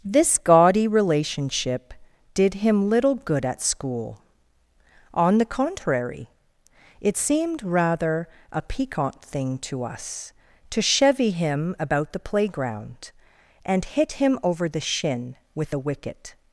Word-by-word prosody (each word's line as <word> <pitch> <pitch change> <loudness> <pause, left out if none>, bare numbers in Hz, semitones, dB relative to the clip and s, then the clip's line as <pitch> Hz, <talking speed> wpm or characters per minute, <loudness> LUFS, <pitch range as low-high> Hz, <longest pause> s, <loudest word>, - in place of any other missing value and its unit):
This 295 +11 +5
gaudy 180 +6 +7
relationship 150 - 0 0.4
did 195 0 +3
him 205 -1 +2
little 255 +5 +4
good 150 - -2
at 130 - -4
school. 115 -5 -3 0.9
On 175 +5 +4
the 230 - +4
contrary, 230 - -3 0.7
it 205 -1 0
seemed 320 +2 0
rather 170 -3 0 0.2
a 155 -1 -4
piquant 155 - -5
thing 130 -2 -5
to 130 -1 -7
us 120 - -9 0.4
to 220 - 0
chevy 265 +2 +5
him 170 -1 -2
about 150 -1 -2
the 190 - -6
playground 135 - -4 0.5
and 185 0 0
hit 305 +2 -1
him 270 -2 +2
over 175 -1 0
the 160 0 -5
shin 130 -4 -3 0.2
with 155 -1 -5
a 145 - -1
wicket. 140 0 -8
170 Hz, 125 wpm, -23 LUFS, 140-215 Hz, 0.9 s, gaudy